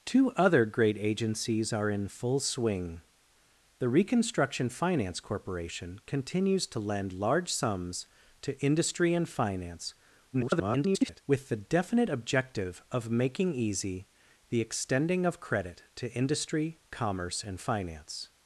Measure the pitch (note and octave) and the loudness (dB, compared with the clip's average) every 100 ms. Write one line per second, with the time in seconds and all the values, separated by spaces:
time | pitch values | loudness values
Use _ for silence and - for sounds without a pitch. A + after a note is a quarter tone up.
0 | - B3+ C4 - F#3 D#3 A2 A2+ A2 G2+ | 4 4 6 6 6 8 6 4 4 4
1 | G#2+ G#2 A2+ G#2+ - A2 A2 A2 G#2 G2+ | 0 2 0 -2 0 0 0 0 0 0
2 | G2+ - A#2+ C3+ - - A#2 F#2+ F2 E2+ | -4 -4 -2 0 -2 0 0 0 -4 -10
3 | _ _ _ _ _ _ _ _ B2+ C#3 | _ _ _ _ _ _ _ _ 2 4
4 | G#3 A#3+ A3+ - C3+ - B2 - F3 E3+ | 4 2 2 2 0 0 -2 0 0 2
5 | F#2+ F2+ - G2+ - F2+ E2+ - F2+ F#2+ | 0 -6 -4 -6 -4 -6 -6 -8 -10 -12
6 | - D3 C3 F3+ G3 F#3+ - - G#2 G2+ | -6 -6 -2 0 2 0 0 -4 -2 -2
7 | G2 F2+ G#2 D#3 F3 - B2 F#2+ F2 F2+ | -2 -2 0 0 0 -2 -2 -2 -4 -8
8 | - _ - _ - - C#3 D#3 D#3+ - | -12 _ -20 _ -8 -2 2 2 0 0
9 | E3+ E3+ E3 - A2 F#2+ F2 E2+ - - | 0 2 -2 -2 -2 -2 -8 -10 -14 -14
10 | _ _ _ C3 B2 E3+ F#3+ C#3 F3+ G3 | _ _ _ -2 2 2 2 2 2 2
11 | - - - C3+ - A2 G2 E3 F3+ A#3+ | 0 -4 0 0 0 -6 2 0 2 2
12 | A#3 C#3 B2 - - - F#2 - - B2+ | 2 -2 0 0 0 -4 -4 -6 -6 -4
13 | A2+ A#2 B2+ B2+ F#3 B2+ A2 G2 G2+ F#2 | 0 2 2 0 -2 0 -2 -2 -4 -6
14 | - _ _ _ _ A#2 A2 - - C3 | -10 _ _ _ _ -2 -2 -6 -2 0
15 | E3 F#3 F3+ - - A2 F2+ E2+ - - | 2 2 0 -2 -2 -2 -2 -12 -20 -10
16 | - A#2+ C3+ D3 - D#3+ D#3 D#3+ _ - | -8 -2 0 0 -2 -2 -2 -6 _ -6
17 | A2 F#2+ F2+ - G#2 F#2 - A2 F2+ D#2 | -4 -2 -4 -6 -8 -8 -4 -2 -4 -10
18 | - - - _ | -14 -14 -14 _